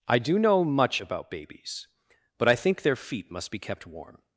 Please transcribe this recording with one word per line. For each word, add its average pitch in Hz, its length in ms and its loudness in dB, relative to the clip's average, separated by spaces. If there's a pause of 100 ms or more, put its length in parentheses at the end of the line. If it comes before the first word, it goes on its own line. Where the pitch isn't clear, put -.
I 120 120 4
do 151 200 0
know 208 240 4
much 139 380 2
about 90 300 -8
babies - 580 -12 (520)
but 117 80 4
I 120 80 6
think 185 260 0
their 139 140 4
feet - 340 -10
must 87 220 -10
be 107 80 -8
kept - 280 -10
warm." 80 360 -16 (160)